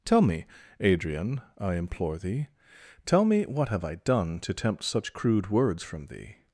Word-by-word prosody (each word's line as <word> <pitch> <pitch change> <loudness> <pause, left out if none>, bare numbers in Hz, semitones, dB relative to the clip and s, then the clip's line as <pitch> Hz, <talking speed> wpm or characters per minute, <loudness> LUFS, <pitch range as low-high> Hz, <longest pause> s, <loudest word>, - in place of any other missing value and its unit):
Tell 230 0 +7
me, 80 -6 +2 0.3
Adrian, 95 - +1 0.2
I 95 -3 -2
implore 85 -2 -4
thee, 110 - -4 0.6
tell 180 +4 +6
me 210 -1 +4
what 145 +1 -1
have 100 -6 -3
I 80 0 -5
done 85 -6 0
to - - -4
tempt - - -2
such - - -2
crude 105 -4 +1
words 105 -6 +2
from 75 -4 -11
thee? - - -15
100 Hz, 175 wpm, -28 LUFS, 85-130 Hz, 0.6 s, Tell